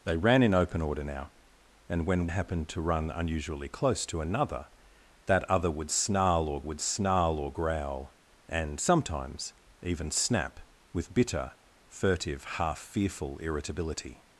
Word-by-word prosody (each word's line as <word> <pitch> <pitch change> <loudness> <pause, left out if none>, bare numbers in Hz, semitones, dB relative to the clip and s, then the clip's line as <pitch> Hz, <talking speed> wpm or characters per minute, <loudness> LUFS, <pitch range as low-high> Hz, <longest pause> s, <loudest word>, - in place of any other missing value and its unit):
They 80 - 0
ran 120 +9 +7
in 110 -6 +6
open 90 -2 +3
order 75 -1 -2
now, 70 -1 -8 0.6
and 85 -2 -2
when 90 -2 +2
happened 85 -2 -3
to 85 - -4
run 80 -1 0
unusually 80 -3 -4
close - - +1
to - - -4
another, - - -2 0.6
that - - +3
other 90 -2 +3
would 75 0 -7
snarl 90 -3 +4
or 70 -1 -4
would 75 +1 -8
snarl 90 -4 +3
or 70 -2 -4
growl, 70 -4 -3 0.3
and, 80 -3 -3
sometimes, 90 - +1 0.3
even 85 -3 -4
snap, - - +2 0.3
with - - -5
bitter, - - +1 0.3
furtive, 70 -2 -1 0.2
half - - 0
fearful 95 -8 -3
irritability. 80 0 -5
80 Hz, 140 wpm, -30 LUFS, 75-90 Hz, 0.6 s, ran